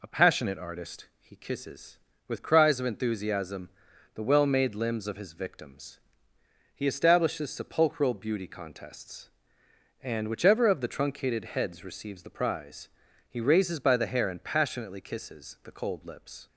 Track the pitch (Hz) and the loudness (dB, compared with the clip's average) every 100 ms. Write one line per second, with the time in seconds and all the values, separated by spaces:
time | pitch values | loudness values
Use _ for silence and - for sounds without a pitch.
0 | - - 180 - 110 90 87 85 87 - | -12 4 4 6 -2 -4 -6 -8 -8 -12
1 | - _ _ 98 - 127 - 71 - - | -20 _ _ -18 -8 -8 -8 -14 -18 -20
2 | _ _ - 117 - 160 156 131 127 104 | _ _ -8 -8 4 6 6 4 -2 -2
3 | 123 110 107 101 90 95 90 _ _ - | -2 -2 0 -2 -2 -6 -8 _ _ -20
4 | _ - 110 147 143 135 131 104 117 117 | _ -6 2 4 4 2 0 0 -2 -2
5 | 101 98 95 - 92 - 71 67 - - | -4 -6 -10 -6 -8 -8 -18 -16 -18 -20
6 | _ _ _ _ _ _ _ _ 139 - | _ _ _ _ _ _ _ _ -2 4
7 | 165 175 165 - 151 - - - 160 - | 6 6 4 0 -8 -6 -6 2 2 4
8 | 139 104 107 104 92 - 80 76 76 - | 0 0 -4 -4 -4 -10 -12 -12 -14 -16
9 | - - - _ _ _ _ _ _ _ | -16 -18 -18 _ _ _ _ _ _ _
10 | 135 113 107 113 180 220 233 160 123 - | -4 -2 -2 4 6 6 4 2 -2 0
11 | 143 - - 113 - 135 104 87 92 - | -2 0 -2 -2 -4 -4 -4 -4 -12 -10
12 | 107 92 104 - 123 85 71 - - _ | -10 -12 -14 -2 -2 -2 -8 -16 -18 _
13 | _ _ _ 120 117 170 185 160 139 123 | _ _ _ -2 4 4 4 0 2 2
14 | 104 123 101 90 - 156 143 - 107 98 | 2 0 0 -4 -2 0 0 -2 -8 -10
15 | - 117 - 78 73 - - - 107 90 | -8 -8 -8 -16 -16 -16 -18 -6 -4 -4
16 | 85 76 - - - | -10 -14 -16 -18 -18